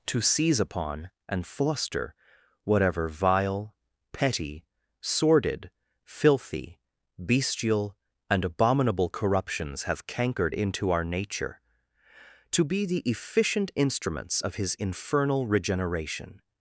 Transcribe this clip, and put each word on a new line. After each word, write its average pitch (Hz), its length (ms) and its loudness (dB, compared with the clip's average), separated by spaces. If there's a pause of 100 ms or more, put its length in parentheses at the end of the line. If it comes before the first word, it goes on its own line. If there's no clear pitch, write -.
To 120 140 0
seize 151 380 2
upon 80 520 -4 (180)
and 92 160 -2
foster - 680 -2 (480)
whatever 92 440 2
vile, 98 680 0 (360)
petty, 78 540 -4 (340)
sordid, 143 720 2 (320)
filthy, - 760 0 (380)
bestial, 107 800 0 (340)
and 95 140 2
abominable 110 680 2
corruptions 92 760 -2
have - 240 -4
cankered 120 480 -2
into 98 380 -2
our 85 140 2
nature, 87 560 -6 (880)
to 170 140 2
be 190 200 -2
the 175 200 -2
efficient 196 680 0
instruments 92 680 -2
of - 160 -4
his 95 200 -4
infernal 135 720 -2
regeneration! 92 920 -2 (200)